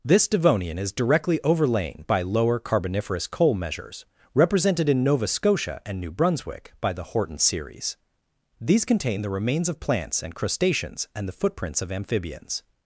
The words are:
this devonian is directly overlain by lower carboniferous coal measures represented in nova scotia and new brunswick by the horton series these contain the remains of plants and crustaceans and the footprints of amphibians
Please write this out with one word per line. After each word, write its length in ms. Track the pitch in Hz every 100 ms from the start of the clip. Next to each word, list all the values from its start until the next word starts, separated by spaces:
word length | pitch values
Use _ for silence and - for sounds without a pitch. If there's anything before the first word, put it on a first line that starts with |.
this 240 | 117 196 -
devonian 520 | 196 160 107 87 82
is 120 | 98
directly 480 | - 120 156 175 160
overlain 600 | 147 165 143 113 82 - -
by 160 | 101
lower 340 | 92 110 117 120
carboniferous 720 | - 110 90 95 - 87 -
coal 260 | - 165
measures 500 | 101 85 - 57 - - _ _
represented 560 | 127 160 196 185 170 147
in 140 | 131
nova 240 | 131 143 107
scotia 520 | - 208 202 - -
and 160 | - 95
new 80 | 90
brunswick 640 | 90 175 160 - - - -
by 100 | 101
the 120 | 90
horton 340 | 82 - 90 76
series 600 | - 87 67 - - - _ _ _ _ _ _
these 240 | 117 220
contain 380 | - 226 135 101
the 80 | 104
remains 400 | 95 110 151 175
of 100 | 160
plants 440 | - 113 76 -
and 100 | 87
crustaceans 760 | - 104 - 185 - - - -
and 120 | - 95
the 100 | -
footprints 460 | 101 - 87 -
of 80 | 90
amphibians 720 | 95 101 110 85 65 - - _ _